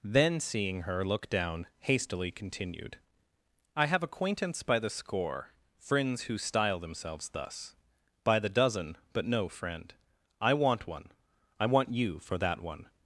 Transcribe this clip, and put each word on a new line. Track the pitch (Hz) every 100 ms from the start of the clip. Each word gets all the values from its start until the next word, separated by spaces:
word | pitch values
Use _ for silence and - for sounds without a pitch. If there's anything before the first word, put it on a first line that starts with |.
Then | 101 123 160 170
seeing | - 113 98 92
her | 85 92
look | 95 104 -
down, | 98 85 82 - _
hastily | - 131 - 90 90
continued, | - 98 - 92 82 - - _ _ _ _ _ _ _
"I | -
have | 147 180
acquaintance | 165 - 190 202 180 -
by | - 117
the | 110
score | - - 98 87 65 - _ _ _
friends | - 139 135 120
who | - 110
style | - 113 107 90
themselves | 85 80 82 78 -
thus, | 76 67 - - _ _ _ _ _
by | - 110
the | 104
dozen, | 104 131 107 78 82 _
but | -
no | 95 117 90
friend. | - 87 82 - - _ _ _ _
I | 110
want | 147 139 117
one; | - 78 - _ _ _ _ _
I |
want | 110 135 131
you | 120 113 76
for | - 90
that | 90 87
one. | 82 73 - _